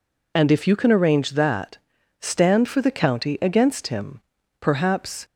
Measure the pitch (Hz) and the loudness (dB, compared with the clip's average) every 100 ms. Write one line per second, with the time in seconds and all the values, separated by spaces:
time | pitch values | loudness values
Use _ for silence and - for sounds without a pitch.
0 | _ _ _ 165 147 147 - 208 240 214 | _ _ _ 0 4 2 2 2 2 4
1 | 170 151 131 139 151 104 - - _ _ | 4 2 0 -2 -2 -2 -8 -18 _ _
2 | _ _ - - 175 208 240 277 254 - | _ _ -8 0 2 4 2 0 -2 0
3 | 147 120 147 147 185 214 262 - - 220 | -2 -2 -4 -4 -2 2 0 -2 -8 -8
4 | 196 135 _ _ _ _ - 139 185 190 | -8 -14 _ _ _ _ -4 -2 -2 -4
5 | - - - | -8 -16 -16